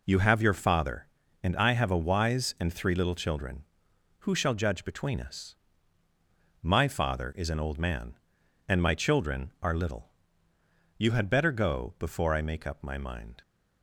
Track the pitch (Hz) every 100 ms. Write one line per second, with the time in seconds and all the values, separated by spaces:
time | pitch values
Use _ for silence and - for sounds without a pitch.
0 | - 95 104 110 110 95 98 85 69 58
1 | - _ _ _ 92 85 113 120 110 90
2 | 82 98 113 127 123 - 85 - 98 90
3 | 87 85 - 76 67 67 - _ _ _
4 | _ _ - 190 147 110 107 95 - -
5 | 143 90 58 - - _ _ _ _ _
6 | _ _ _ _ _ _ 82 104 139 -
7 | 69 65 64 71 82 78 78 76 87 69
8 | 58 - _ _ _ _ - 92 85 80
9 | - 147 78 65 69 _ 87 82 85 58
10 | - _ _ _ _ _ _ _ _ _
11 | 107 120 101 127 165 113 95 67 58 -
12 | 82 - 82 78 78 78 71 - 71 69
13 | 65 60 55 57 _ _ _ _